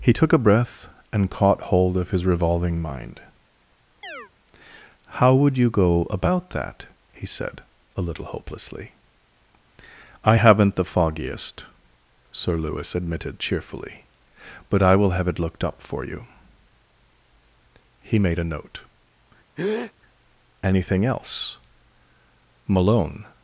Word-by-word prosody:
He 120 - +5
took 160 +6 +2
a - - +7
breath 115 +1 +2 0.2
and 100 -3 +1
caught 100 +1 +1
hold 90 -2 +3
of 90 -1 -2
his 90 -2 -1
revolving 85 -1 0
mind. 70 -6 -10 2.0
"How 130 +1 +6
would 140 0 +4
you 120 -2 +3
go 85 -5 +3
about 180 - -1
that?" - - -8 0.3
he - - -12
said, - - -5 0.3
a 95 - -3
little 85 -2 -7
hopelessly. - - -11 1.3
"I 110 +1 +6
haven't 105 -3 +6
the 95 0 -2
foggiest," 80 -3 +1 0.7
Sir 85 -2 -2
Lewis 80 +1 -5
admitted 85 -2 -6
cheerfully. - - -6 0.6
"But 100 -1 +2
I 95 +1 +7
will 100 -1 +3
have 90 0 -1
it 90 - -3
looked 80 -1 -5
up - - -4
for - - -8
you." - - -11 1.7
He 110 - 0
made 90 -4 +1
a 85 -1 -3
note. 75 - -11 1.8
"Anything 95 +1 +1
else?" 130 -1 -3 1.1
Malone 100 +4 +2
95 Hz, 120 wpm, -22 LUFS, 85-110 Hz, 2.0 s, a